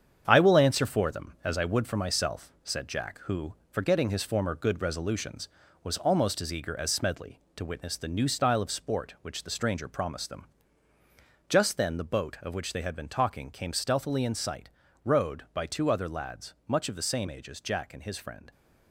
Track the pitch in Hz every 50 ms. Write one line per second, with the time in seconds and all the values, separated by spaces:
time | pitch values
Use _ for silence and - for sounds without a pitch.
0 | _ _ _ _ _ - 113 147 175 196 185 160 139 135 - - 131 - - 113
1 | 92 78 - - 50 - - _ - 90 - 92 85 90 101 123 113 - - 104
2 | 92 90 - - 90 71 55 - - - _ _ _ - - 78 69 - - 73
3 | 58 - - - - - 101 87 78 78 - _ _ _ - 107 98 - 185 185
4 | 139 104 101 98 - - 113 107 98 90 82 80 - 110 98 82 92 85 78 82
5 | 82 98 113 98 - - - - - - _ _ - - _ _ _ 90 85 -
6 | - 151 190 180 120 98 - - 87 80 85 80 - - 82 - 78 80 - -
7 | - 98 85 - - - - _ _ _ _ - 92 80 85 - - 85 - -
8 | - 80 85 101 127 143 - - 135 123 120 110 101 - - - - - 113 90
9 | - - - _ _ 85 - - - - - - - 117 98 82 76 73 - -
10 | 92 85 71 - - - - 50 - _ _ _ _ _ _ _ _ _ _ _
11 | _ _ _ - - _ _ _ _ _ - 185 202 - - - 107 85 82 85
12 | 85 80 - 107 87 76 - - - 90 85 95 90 - - 90 80 90 82 82
13 | 76 73 - - 127 117 - - 67 65 - - 92 90 82 - - - 127 139
14 | - - 139 135 127 117 113 - - - 76 - - - _ _ _ _ _ _
15 | _ 117 151 143 95 78 69 - - _ _ 87 80 - - - 151 151 117 90
16 | 92 82 80 80 71 65 60 52 - - - _ _ - 120 156 - - 104 90
17 | 95 - - 127 101 87 69 65 65 - 71 - _ - 104 85 - _ - 69
18 | - - - - - - 58 - - - _ _ _ _ _ _ _ _